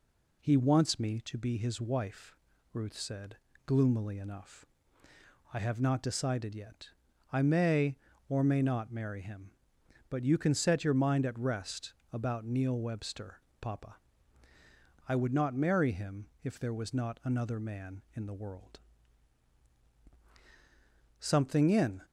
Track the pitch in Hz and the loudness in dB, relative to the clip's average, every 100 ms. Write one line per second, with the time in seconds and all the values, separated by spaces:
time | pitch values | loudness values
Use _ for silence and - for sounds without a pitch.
0 | _ _ _ _ - 139 127 151 156 - | _ _ _ _ 4 4 6 4 4 0
1 | 110 113 - 120 120 117 120 110 117 131 | -2 -4 -6 -6 -4 -2 -4 -4 -2 -2
2 | 98 - - _ _ _ _ 120 107 - | -4 -10 -20 _ _ _ _ -8 -8 -8
3 | - 101 101 - _ _ - 135 131 113 | -10 -10 -12 -18 _ _ 0 4 4 2
4 | 104 98 101 101 - - - _ _ _ | -2 -6 -8 -10 -14 -20 -20 _ _ _
5 | - - - _ _ 117 110 113 131 127 | -20 -20 -20 _ _ -6 -4 0 0 0
6 | 131 - 135 127 110 104 98 - - _ | -2 -2 -2 -2 -4 -10 -14 -18 -20 _
7 | _ _ _ 131 143 165 175 156 143 135 | _ _ _ 2 4 4 4 4 2 -2
8 | _ _ _ 135 139 139 135 123 110 117 | _ _ _ 2 4 4 2 0 -4 -6
9 | 107 101 95 98 98 _ _ _ _ - | -6 -6 -10 -12 -16 _ _ _ _ -20
10 | _ 131 127 165 160 139 - 165 156 131 | _ -2 2 4 4 2 2 2 4 4
11 | 139 139 131 117 127 107 92 - - _ | 4 2 0 -2 -2 -2 -6 -12 -14 _
12 | _ 120 123 117 113 123 131 120 117 110 | _ -6 -4 -4 -2 0 0 0 -4 -6
13 | - - 101 - _ _ 120 104 104 - | -10 -12 -14 -16 _ _ -8 -8 -12 -20
14 | _ _ _ _ - - - - _ _ | _ _ _ _ -20 -20 -20 -20 _ _
15 | - 131 123 139 147 127 156 190 143 90 | -2 0 2 2 2 0 2 4 2 0
16 | 101 98 107 _ 135 - 120 113 110 127 | -6 -10 -14 _ -10 -6 -6 -4 -4 -4
17 | 117 117 131 123 113 113 110 101 95 98 | -4 -6 -2 -2 0 -4 -6 -8 -10 -14
18 | _ - 104 98 104 92 98 - _ _ | _ -10 -8 -8 -10 -10 -16 -20 _ _
19 | _ _ _ _ _ _ _ _ _ _ | _ _ _ _ _ _ _ _ _ _
20 | - _ _ - - - _ _ _ _ | -20 _ _ -20 -20 -20 _ _ _ _
21 | _ _ - 151 131 156 151 214 127 95 | _ _ 2 2 4 4 4 6 2 -2
22 | - | -14